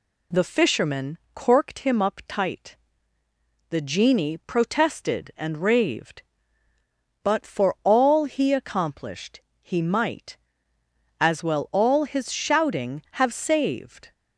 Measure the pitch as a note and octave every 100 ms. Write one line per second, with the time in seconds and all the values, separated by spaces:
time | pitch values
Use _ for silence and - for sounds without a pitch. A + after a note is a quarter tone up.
0 | _ _ _ F3 F3 - E4 - D#3+ C3+
1 | C3+ D#3+ _ - - B3+ - - C4+ A#3
2 | G3 - - - F#3 - - - _ _
3 | _ _ _ _ _ _ _ E3 C#3+ E3
4 | A#3+ A#3+ D3+ D#3+ - A#3 A#3 - D#4 -
5 | - A2 - - D#3 D3+ F#3+ A#3+ G3 A#2
6 | - - _ _ _ _ _ _ _ _
7 | _ _ G3+ G#3+ - - F#3+ - F#3+ A3+
8 | C4+ D4+ C#4+ - C4+ C4+ - G3+ D#3+ -
9 | A#2 F2 - - _ _ _ F3+ E3 G#3
10 | G#3 G#2 - - _ _ _ _ _ _
11 | _ _ D#3+ D#3+ E3 D3+ - F#3+ A#3 C#4+
12 | D4 C#4 - - - D4+ D#4+ E3 B2 C#3+
13 | _ - B3+ - - D#4 A#3+ B2 A#2+ -
14 | - _ _